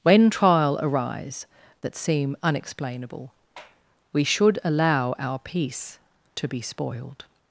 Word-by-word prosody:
When 215 +6 +8
trial 165 -8 +4
arise 140 -4 -3 0.4
that - - -7
seem 140 -4 -1
unexplainable, 130 -5 -5 0.8
we 145 0 +2
should 210 +8 +4
allow 155 -6 +2
our 130 -1 -4
peace 135 -1 -6 0.4
to - - -4
be 130 - -6
spoiled. 125 +4 -9
145 Hz, 110 wpm, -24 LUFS, 130-165 Hz, 0.8 s, When